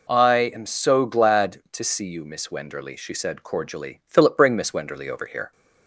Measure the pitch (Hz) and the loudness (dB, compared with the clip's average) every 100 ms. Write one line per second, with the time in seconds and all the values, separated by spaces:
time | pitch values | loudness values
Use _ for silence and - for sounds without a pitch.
0 | - 123 123 120 120 113 110 - 117 131 | 0 4 4 4 0 -6 -10 -4 2 2
1 | 123 113 110 107 98 - _ - 113 - | 2 4 4 4 0 -6 _ -8 -6 -6
2 | 95 85 73 73 - 73 73 71 69 65 | -8 -10 -12 -12 -10 -10 -10 -12 -12 -16
3 | - 85 87 76 - 90 78 80 71 - | -12 -8 -8 -10 -8 -6 -6 -10 -12 -16
4 | _ - 156 - 135 113 85 87 73 71 | _ 4 6 6 4 4 -4 -6 -8 -10
5 | 69 62 - - - _ _ _ | -8 -10 -10 -10 -12 _ _ _